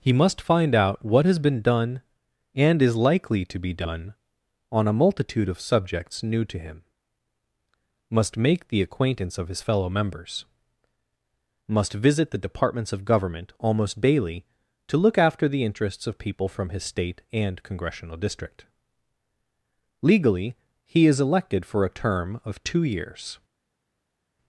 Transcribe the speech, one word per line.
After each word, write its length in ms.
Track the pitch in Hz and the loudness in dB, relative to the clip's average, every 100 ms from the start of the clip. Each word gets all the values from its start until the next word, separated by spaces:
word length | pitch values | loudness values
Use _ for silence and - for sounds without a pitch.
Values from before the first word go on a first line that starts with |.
He 100 | 131 | 2
must 300 | 123 185 - | 4 2 0
find 320 | - 170 160 | 0 2 4
out 320 | 113 95 - | 4 2 0
what 220 | 110 120 170 | 2 4 4
has 100 | 175 | 2
been 240 | 143 127 | 0 0
done 400 | 113 120 117 127 _ _ _ _ _ | 2 2 0 -6 _ _ _ _ _
and 260 | - 151 165 | 2 2 4
is 140 | 127 | 2
likely 500 | 117 127 180 - 104 | 4 2 2 0 -2
to 140 | 90 92 | -2 -4
be 140 | 90 | -6
done 420 | 87 85 82 90 - _ _ _ _ _ | -4 -4 -6 -10 -16 _ _ _ _ _
on 160 | 113 107 | 0 2
a 60 | |
multitude 540 | 107 180 - - 117 95 | 4 2 2 -4 -2 -2
of 120 | 90 | -4
subjects 640 | - 117 92 85 - - | 0 0 0 -8 -8 -8
new 200 | 113 113 | -4 -2
to 120 | 113 95 | -2 -6
him, 260 | 80 80 _ _ _ _ _ _ _ _ _ _ _ _ _ | -12 -16 _ _ _ _ _ _ _ _ _ _ _ _ _
must 260 | 113 104 | 0 0
make 340 | 113 123 175 - | 0 2 2 0
the 120 | 107 | 0
acquaintance 560 | 92 - 131 123 92 - | 0 0 -2 -2 -6 -6
of 100 | 87 | -8
his 140 | 92 | -6
fellow 300 | - 104 90 | 0 0 0
members, 560 | 98 104 - - - - _ _ _ _ _ _ _ _ _ _ _ - | -2 -2 -6 -12 -14 -14 _ _ _ _ _ _ _ _ _ _ _ -2
must 260 | 107 101 | 0 0
visit 380 | 101 127 147 156 | 2 2 2 -2
the 60 | 101 | -4
departments 560 | 95 - 131 120 110 | -8 -2 -2 -2 -6
of 100 | 98 | -8
government 480 | 98 113 92 82 - _ | 0 2 2 -8 -14 _
almost 400 | 113 110 104 - | -2 0 -2 0
daily 460 | 127 151 87 85 _ _ _ _ - | 2 2 -2 -8 _ _ _ _ -4
to 100 | 143 | 2
look 200 | 214 208 | 2 4
after 320 | 160 - 147 | 2 2 -2
the 160 | 139 | 0
interests 420 | 113 - 101 - - | -2 -2 -4 -4 -8
of 100 | - | -6
people 300 | 107 - 95 | -8 -4 -6
from 220 | - 90 | -4 -6
his 160 | 92 | -6
State 400 | - - 90 - _ | -8 -4 -4 -6 _
and 300 | 113 101 90 | -4 -4 -6
congressional 540 | - 95 85 - 82 82 | -10 -8 -8 -8 -14 -6
district. 500 | 101 - - - _ _ _ _ _ _ _ _ _ _ _ _ _ _ | -6 -6 -14 -14 _ _ _ _ _ _ _ _ _ _ _ _ _ _
Legally 520 | 139 214 131 90 104 - _ _ | 4 4 4 2 -4 -10 _ _
he 240 | _ 165 160 | _ 4 6
is 120 | 135 | 4
elected 460 | 135 185 - 98 | 2 0 0 -4
for 180 | - 104 | -2 -2
a 100 | 95 | -2
term 460 | - 120 92 87 110 | -2 -2 -2 -4 -8
of 180 | 110 - | -10 -10
two 200 | - 175 | -4 -2
years. 560 | 160 92 - - - - _ _ _ _ _ _ _ _ _ _ | 0 -4 -8 -14 -16 -18 _ _ _ _ _ _ _ _ _ _